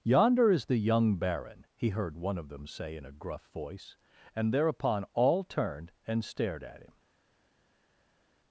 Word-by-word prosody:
"Yonder 225 - +7
is 170 - +3
the 125 -3 +2
young 110 -1 +3
baron," 90 -1 -4
he 115 - 0
heard 95 -7 -4
one 95 +2 -3
of 75 -4 -11
them 70 0 -12
say 80 +1 -9
in 75 -3 -12
a 70 - -15
gruff 70 - -11
voice, - - -11 0.4
and 110 0 +1
thereupon 135 -8 +1
all 135 +11 +4
turned 85 - -4 0.2
and 115 0 -1
stared - - -4
at - - -14
him. - - -23
110 Hz, 160 wpm, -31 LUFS, 85-125 Hz, 0.4 s, Yonder